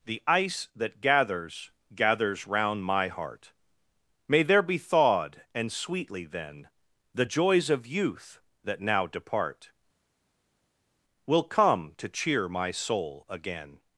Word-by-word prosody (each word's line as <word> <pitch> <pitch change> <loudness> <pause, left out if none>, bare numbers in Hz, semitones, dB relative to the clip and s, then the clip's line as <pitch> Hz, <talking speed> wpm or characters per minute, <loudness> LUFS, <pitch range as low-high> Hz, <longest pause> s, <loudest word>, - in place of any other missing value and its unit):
The 110 0 -7
ice 185 +1 +2
that - - -6
gathers 135 - +1 0.2
gathers 105 -3 +1
round 105 -1 0
my 95 0 +1
heart 95 0 -11 0.8
May 150 +3 +6
there 200 +5 +6
be 180 -1 -1
thawed; 150 - +3
and 115 0 -4
sweetly, 175 - -5
then, 75 -3 -12 0.5
The 125 - +2
joys 175 +6 +3
of 130 -6 0
youth, 190 +9 -4 0.2
that - - -5
now 100 -3 +1
depart, - - -6 1.5
Will 165 +3 +3
come 165 - +3
to - - -9
cheer - - -1
my 90 +1 -3
soul - - -4
again. 75 -6 -10
110 Hz, 125 wpm, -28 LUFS, -, 1.5 s, May